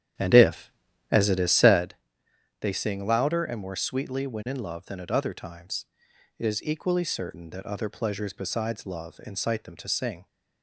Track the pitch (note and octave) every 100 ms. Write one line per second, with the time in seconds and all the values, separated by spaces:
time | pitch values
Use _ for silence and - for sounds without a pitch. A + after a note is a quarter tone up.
0 | _ _ F#2 B2 F2+ - - _ _ _
1 | _ A2 G2+ F#2 F2+ - A#2+ F#2 F2+ -
2 | _ _ _ _ _ _ G2+ F#2+ A2 G2
3 | G2+ A2+ C#3 E3+ - A#2 F#2+ F#2+ - C3
4 | C#3 C3 C3+ A2 A2+ C3+ F#2+ E2 - F#2
5 | F2+ A#2+ B2 F2+ F2 E2+ F2+ - - _
6 | _ _ _ _ A2+ G#2+ - D#3 F3+ F3+
7 | E3+ - F2+ E2+ E2+ F#2 G2 G2+ G#2+ -
8 | G#2+ G#2 G#2 - G2 A#2 A2 A2 G2+ F2
9 | E2 - - F#2+ A2+ A#2 - E2+ - -
10 | B2 F2 - _ _ _